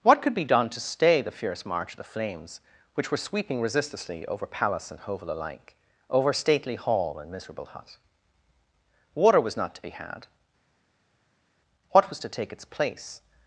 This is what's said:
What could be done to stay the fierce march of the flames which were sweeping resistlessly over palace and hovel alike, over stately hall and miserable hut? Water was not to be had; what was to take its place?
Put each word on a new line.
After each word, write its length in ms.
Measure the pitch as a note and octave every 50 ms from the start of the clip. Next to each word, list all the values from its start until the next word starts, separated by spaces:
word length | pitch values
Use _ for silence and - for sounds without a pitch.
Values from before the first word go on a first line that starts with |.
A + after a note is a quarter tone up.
| _
What 200 | A3 C#4+ - -
could 100 | D4 A#3
be 120 | G3 D#3
done 240 | B2+ C3 A#2 A#2+ A2+
to 80 | - -
stay 420 | - - - - D#3+ E3+ E3+ C#3
the 100 | A#2 G#2
fierce 320 | - - A#2+ G2 F2+ - -
march 300 | G2+ F2 F2 G2+ -
of 60 | - -
the 60 | G2+
flames 560 | - - A2 A2 G#2+ F#2 D#2+ D#2 - - - _ _ _ _ _ _ _
which 180 | - C#3+ -
were 60 | D3+ C3+
sweeping 420 | - - - G#3 G3+ - C#3 B2
resistlessly 640 | A2+ A2 A2 D3 C#3+ - - - - - F2 E2 -
over 200 | - F#2 G#2 G2+
palace 440 | - - - A#2 G#2+ F#2+ E2 - -
and 100 | E2+ E2
hovel 300 | - G#2+ G2+ F2+ F#2 E2
alike, 460 | D#2+ D#2+ D#2 D#2+ C#2 - _ - _ _ _ _ _ _ _ _
over 220 | - C3 C3 C#3+
stately 440 | C3 - - D#3 D3+ C3+ - B2+ A#2
hall 420 | G2+ - A#2+ A#2 G2+ F2 D#2 D#2 D#2
and 120 | D2 E2
miserable 360 | F2+ F#2+ - - D#2+ D#2 C#2+
hut? 320 | - - - - - - _ _ _ _ _ _ _ _ _ _ _ _ _ _ _ _ _ _ _ _ _ _ _ _
Water 260 | D3 F3+ A3 G#3+ E3
was 160 | A#2+ A2 - A2+
not 160 | F#2+ F2 -
to 80 | -
be 80 | - E2+
had; 360 | - - E2 - - - - _ _ _ _ _ _ _ _ _ _ _ _ _ _ _ _ _ _ _ _ _ _ _ _ _ _ _ _ _ _ _ _ _
what 180 | - G3 G3 -
was 80 | - -
to 80 | - A2
take 240 | - - G#2+ -
its 140 | - - -
place? 560 | _ - - D3+ B2 - - - - - - _ _ _ _ _